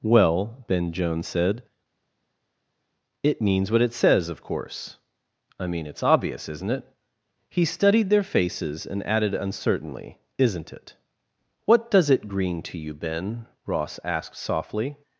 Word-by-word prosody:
"Well," 110 +2 +4
Ben 85 -2 0
Jones 85 -1 -2
said, 95 +7 0 1.6
"it 150 -4 +2
means 95 -1 +2
what 115 +1 +5
it 120 -1 +2
says, 90 -7 +4
of 85 - -8
course. - - -7 0.6
I 90 - -4
mean, 85 -2 -3
it's 75 - -11
obvious, - - +2
isn't 90 +8 -5
it?" 135 - -2 0.6
He 175 - +2
studied 200 +5 +4
their 210 0 +5
faces 85 - -2
and 100 0 -4
added 105 -1 +1
uncertainly, 100 0 -3 0.2
"Isn't 100 -12 +1
it?" - - -16 0.7
"What 230 +1 +5
does 185 -7 +6
it 130 -5 +4
green 95 -4 -2
to - - -8
you, 75 -1 -7
Ben?" 85 +9 -5 0.2
Ross - - -3
asked - - -4
softly. 125 +7 -3
100 Hz, 140 wpm, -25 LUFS, 85-125 Hz, 1.6 s, does